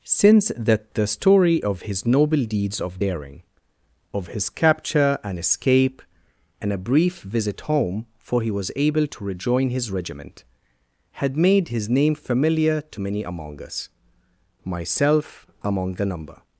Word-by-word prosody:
Since 210 0 +6
that 110 -2 0
the 105 -1 +1
story 170 - +4
of 100 -3 -3
his 100 -1 -4
noble 145 +3 +3
deeds 105 -1 -3
of 90 +1 -6
daring, 85 -5 -5 0.7
of 95 -4 -5
his 100 -2 -2
capture 155 -3 +2
and 95 -4 -6
escape, 130 +8 +2 0.6
and 100 -1 -2
a - - -2
brief 155 - +1
visit 105 0 -3
home 120 -8 -1
for 120 -1 -2
he 115 - -2
was 100 -2 -3
able 150 +1 +2
to 105 - -12
rejoin 120 +7 -1
his 125 -4 -3
regiment, 85 -9 -8 0.7
had 135 0 -3
made 185 +1 +4
his 115 -3 -4
name 145 +5 +3
familiar 155 +3 +1
to 105 - -10
many 100 +1 -3
among 80 -6 -10
us, - - -7 0.8
myself 120 - 0 0.2
among 95 -2 -2
the 100 +2 -2
number. 80 -6 -8
115 Hz, 150 wpm, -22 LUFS, 95-150 Hz, 0.8 s, Since